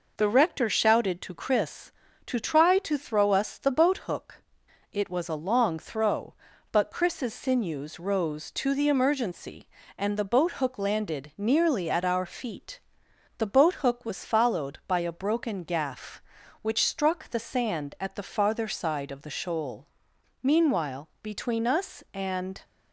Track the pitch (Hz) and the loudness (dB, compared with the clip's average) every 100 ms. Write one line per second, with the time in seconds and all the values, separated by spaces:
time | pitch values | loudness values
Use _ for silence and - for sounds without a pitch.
0 | _ - 208 233 339 - 226 - 220 226 | _ -2 4 6 4 2 -2 2 4 4
1 | 202 180 - 170 - 254 196 - - _ | 2 -4 -8 -10 0 0 0 -8 -20 _
2 | _ _ - 233 - 311 339 381 - 294 | _ _ -6 -6 2 4 6 4 2 -4
3 | - 214 202 196 214 - 277 254 339 381 | 0 2 4 2 0 -2 0 4 4 2
4 | - 151 - - _ _ _ _ _ 196 | -4 -6 -6 -20 _ _ _ _ _ -4
5 | 202 180 170 156 170 247 214 160 - 220 | -2 -4 -4 -6 0 2 2 0 -6 0
6 | 220 135 - _ - _ _ 208 208 - | 0 0 -4 _ -20 _ _ 0 0 -2
7 | 339 - 247 - - 254 185 147 151 - | -2 0 -6 -4 -2 0 0 -4 -8 -8
8 | 180 196 165 151 - - 269 277 294 277 | -2 0 0 -4 -8 -4 -2 0 2 2
9 | 262 277 208 - - 76 - - - - | 2 0 -4 -6 -14 -14 -20 -20 -20 -6
10 | 202 202 202 247 339 - 254 - 196 214 | -2 -2 2 2 2 0 -4 -2 -2 -2
11 | 190 147 143 - 208 294 339 233 170 165 | -2 -6 -8 -4 2 4 4 2 0 0
12 | 180 185 180 - 240 190 - - _ _ | 0 0 -2 -8 -10 -10 -14 -18 _ _
13 | _ _ _ - 208 269 320 - 247 240 | _ _ _ -4 2 6 6 4 0 0
14 | 226 - - 220 240 190 139 - - 180 | -8 -10 0 2 4 2 -4 -8 -2 0
15 | 170 165 196 233 240 202 165 170 147 - | 0 -4 -2 -2 -2 -6 -2 -2 -2 -6
16 | - - - - - - 220 220 - - | -16 -18 -20 -20 -20 -6 -2 0 -2 2
17 | 294 339 - 226 - 254 233 165 143 - | 2 2 -4 -6 -2 -2 0 -2 -4 -8
18 | 190 - 190 - 202 214 220 - 165 151 | -8 -8 -6 0 2 0 -4 -4 -2 -2
19 | 139 135 151 - - 165 143 113 - _ | -6 -10 -10 -8 -4 -2 -2 -8 -16 _
20 | _ _ _ _ 262 320 320 196 147 131 | _ _ _ _ 2 4 4 2 0 -6
21 | 156 _ 214 208 - 226 233 302 - - | -12 _ -10 -6 -2 0 0 0 -4 -16
22 | - 196 190 185 185 190 - _ _ | -14 -6 -4 -2 -4 -8 -16 _ _